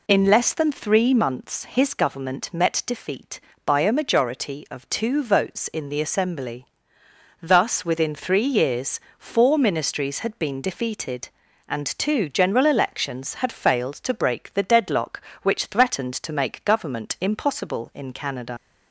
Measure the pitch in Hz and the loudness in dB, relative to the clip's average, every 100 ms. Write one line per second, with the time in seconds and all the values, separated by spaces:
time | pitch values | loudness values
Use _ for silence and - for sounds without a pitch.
0 | - 196 196 214 233 - 311 - 208 220 | 4 4 6 4 4 0 0 0 2 4
1 | 240 254 147 127 - - - - 269 - | 6 4 2 -2 -10 -14 -4 0 0 2
2 | 151 139 131 - - 170 175 - - 170 | -2 0 -6 -6 -8 0 0 0 -6 -8
3 | - 135 - - _ _ - 143 175 262 | -6 -10 -10 -20 _ _ 0 2 4 0
4 | 294 165 123 127 - 143 - - _ - | 2 2 2 -4 -8 -10 -10 -14 _ -4
5 | 226 285 240 180 - - - 165 143 147 | 0 -2 2 2 2 -6 -8 -6 -4 -4
6 | 151 - 180 160 123 120 - _ _ _ | -2 -2 -2 -2 -6 -10 -16 _ _ _
7 | _ _ _ _ 165 180 226 - 170 160 | _ _ _ _ 6 6 6 -2 -2 0
8 | 156 151 - 190 262 247 151 120 135 - | 0 -2 0 2 2 2 2 0 -4 -10
9 | - _ - 233 247 302 240 165 147 - | -14 _ -2 4 4 6 2 2 -2 -2
10 | 139 143 233 - 147 135 156 - 233 214 | -4 -4 -8 -4 -4 -2 -6 -4 -6 -4
11 | - 123 - _ _ _ _ 147 143 - | -6 -8 -10 _ _ _ _ -6 -6 -4
12 | - 294 151 - 185 214 294 262 139 - | -2 0 0 2 2 4 2 2 0 -4
13 | - 127 139 - 247 - 165 123 127 - | -8 -6 -10 -6 -6 0 0 2 -2 -6
14 | - 233 139 120 - - 196 233 185 131 | -6 0 0 -2 -4 -4 4 2 4 -2
15 | 117 - - - 196 - - 202 254 - | -2 -12 -18 -2 -2 0 -2 2 2 2
16 | 127 131 - 151 131 - - 220 156 120 | -6 -6 -4 -2 -4 -2 0 0 0 -6
17 | 107 - 190 214 - - 160 127 117 - | -8 -4 -2 0 -2 -4 -6 -6 -6 -10
18 | 135 - 143 131 120 120 _ _ _ | -10 -6 -6 -6 -8 -10 _ _ _